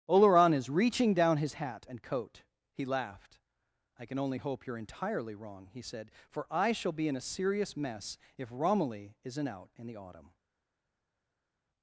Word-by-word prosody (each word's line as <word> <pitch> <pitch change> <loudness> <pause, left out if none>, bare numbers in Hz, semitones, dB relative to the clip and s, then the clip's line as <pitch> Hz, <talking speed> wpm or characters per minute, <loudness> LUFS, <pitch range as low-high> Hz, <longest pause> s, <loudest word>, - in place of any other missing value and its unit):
Oleron 175 -3 +9
is 130 -4 -1
reaching 220 - +3
down 165 -3 +5
his 150 -2 -2
hat 140 -7 -8
and 120 -4 -13
coat. - - -6 0.3
He 140 - -6
laughed. 125 -7 -6 0.6
"I - - -13
can 130 - -7
only 135 -2 -3
hope 135 -2 -7
you're 125 -3 -7
entirely 115 - -6
wrong," 100 -3 -15
he 110 +7 -14
said, 110 -1 -11 0.2
"for 150 - -8
I 165 +8 +2
shall 210 -4 -2
be 155 -1 -2
in 145 - -1
a 130 - -7
serious 195 +3 -2
mess 120 -10 -7 0.2
if 130 -4 -10
Romilly 125 - -1
isn't 140 +3 -5
out 95 -7 -12
in 120 -1 -15
the 120 - -12
autumn." 90 -5 -18
135 Hz, 175 wpm, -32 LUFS, 115-170 Hz, 0.6 s, Oleron